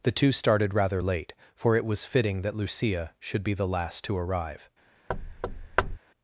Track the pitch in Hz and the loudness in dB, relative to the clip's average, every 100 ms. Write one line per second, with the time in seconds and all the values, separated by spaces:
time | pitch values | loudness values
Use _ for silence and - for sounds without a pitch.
0 | - - 139 123 123 107 104 101 98 95 | 0 4 4 4 4 4 4 2 2 0
1 | 90 87 - - - _ 120 113 110 104 | 0 -2 -6 -18 -20 _ 2 2 2 -2
2 | - 131 110 95 101 107 98 - 117 90 | 2 2 2 -2 -4 -4 -2 0 0 -2
3 | 82 _ - 107 95 98 95 90 87 - | -6 _ -6 -4 -2 0 0 -2 -2 -6
4 | - 95 87 92 80 69 - _ _ _ | -4 -4 -2 -2 -4 -10 -18 _ _ _
5 | _ - - - - - - - - - | _ -6 -6 -10 -10 -10 0 0 0 -8
6 | _ _ | _ _